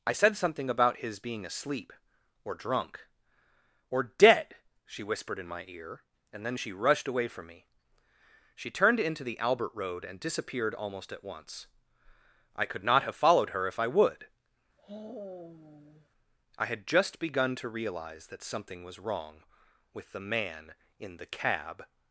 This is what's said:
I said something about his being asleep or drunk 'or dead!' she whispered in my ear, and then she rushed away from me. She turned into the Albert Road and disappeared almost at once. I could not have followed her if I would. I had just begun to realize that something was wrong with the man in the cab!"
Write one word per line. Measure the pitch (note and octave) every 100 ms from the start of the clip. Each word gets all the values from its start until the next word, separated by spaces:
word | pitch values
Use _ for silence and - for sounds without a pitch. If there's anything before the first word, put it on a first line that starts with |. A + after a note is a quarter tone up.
I | -
said | B2 G#3
something | G3+ F3 D#3 C3+
about | A#2+ B2 -
his | A#2+ G2+
being | A#2+ A2+
asleep | F2+ - C#3 C3+ - - _ _ _ _
or | G#2+
drunk | F2 G#2+ B2 F2 - - _ _ _ _ _ _ _ _
'or | B2+ A#2+ -
dead!' | G#3+ F#3 - - _ _
she | _ -
whispered | G2+ G#2+ - G2
in | F2
my | F2
ear, | F#2 F2 D#2+ B2 _ _ _
and | G#2
then | A2 B2
she | A2
rushed | F#2+ B2 D3 -
away | B2 A#2+
from | - E2+
me. | E2+ _ _ _ _ _ _ _ - _ -
She | A#2+
turned | - G3+ A#3
into | E3 D#3+ B2+
the | A2
Albert | A#2 B2 G#2
Road | G#2+ F#2+ F2+ F2+
and | F#2+
disappeared | E3 - - B2+ A2
almost | - G#2 G2 -
at | G2+
once. | G2 D#2 D2+ - - _ _ _ - - _ _ _ -
I | G#2
could | G#2
not | G#2 C3
have | A#2 -
followed | D#3 E3+ G#2
her | F#2+ F#2
if | -
I | A#2
would. | E3 E3+ - - _ _ _ _ _ - G#3 A3 A#3+ G3 F3+ E3+ E3 D#3 D3+ D3 D#3 _ _ _ _ _ -
I | A2
had | A2+ F#2+
just | E3 G3 -
begun | E3 C3+ C3 B2+
to | B2
realize | A2+ A2 E2+ D#2+ D#2+ -
that | F#2+
something | - A2+ - F2+
was | F2+ F2+
wrong | G2+ F#2+ D#2 D#2 _ _ _ _ _
with | G#2+ -
the | G2
man | G2 A2+ G2 D#2+ D#2+ - _ _
in | G#2 E2+
the | F2+
cab!" | - C3 F2 D#2 E2 - _ _